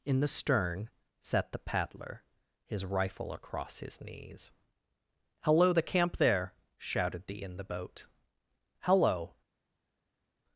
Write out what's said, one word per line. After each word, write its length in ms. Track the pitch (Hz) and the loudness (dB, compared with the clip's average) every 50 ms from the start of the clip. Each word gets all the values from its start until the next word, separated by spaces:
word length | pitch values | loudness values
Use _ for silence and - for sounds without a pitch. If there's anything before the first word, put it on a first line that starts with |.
| _ | _
In 160 | 147 135 131 | 2 2 2
the 80 | 143 | 4
stern 600 | 147 - - - - 135 110 92 87 85 92 110 - _ _ _ _ _ _ | 4 2 2 2 2 2 2 2 0 -2 -4 -6 -10 _ _ _ _ _ _
sat 320 | - - - 101 - _ | -4 0 0 0 0 _
the 80 | - - | -8 -10
paddler, 640 | _ - - 95 85 - - - - - - - _ _ _ _ _ _ _ _ _ | _ -4 -2 -2 -2 -4 -8 -14 -12 -12 -12 -14 _ _ _ _ _ _ _ _ _
his 180 | _ 110 98 95 | _ -6 -6 -4
rifle 500 | 92 98 95 95 95 - - 90 85 82 | -2 0 0 0 -2 -4 -8 -8 -8 -8
across 460 | - - - - 71 73 - - - | -10 -10 -8 -8 -6 -6 -4 -6 -6
his 220 | - - - - | -6 -8 -8 -8
knees. 480 | - - 50 - - - - - - - _ _ _ _ _ _ _ _ _ _ _ _ _ _ _ _ _ _ | -8 -12 -12 -14 -14 -14 -10 -10 -10 -10 _ _ _ _ _ _ _ _ _ _ _ _ _ _ _ _ _ _
"Hello, 320 | - 156 156 165 180 180 180 | 2 4 6 6 6 6 4
the 100 | 170 - | 2 0
camp 340 | - - 180 175 175 - | 2 2 2 2 2 2
there!" 380 | - 156 123 104 92 90 92 _ _ _ _ _ | 4 4 4 4 2 0 -4 _ _ _ _ _
shouted 520 | _ - - - 110 90 90 - 90 - | _ -8 -4 -2 0 0 0 -2 -6 -8
the 180 | - 101 104 98 | -10 -10 -8 -8
in 140 | 92 90 | -10 -8
the 80 | 90 95 | -10 -8
boat. 400 | - 90 90 92 - _ - - _ _ _ _ _ _ _ _ _ _ _ _ _ _ _ - | -6 -6 -6 -6 -8 _ -16 -18 _ _ _ _ _ _ _ _ _ _ _ _ _ _ _ 4
"Hello!" 520 | - 190 196 160 110 95 87 82 - _ _ _ _ _ _ _ _ _ _ _ _ _ _ _ _ _ _ _ _ _ _ _ _ _ | 4 6 6 6 4 4 0 -4 -8 _ _ _ _ _ _ _ _ _ _ _ _ _ _ _ _ _ _ _ _ _ _ _ _ _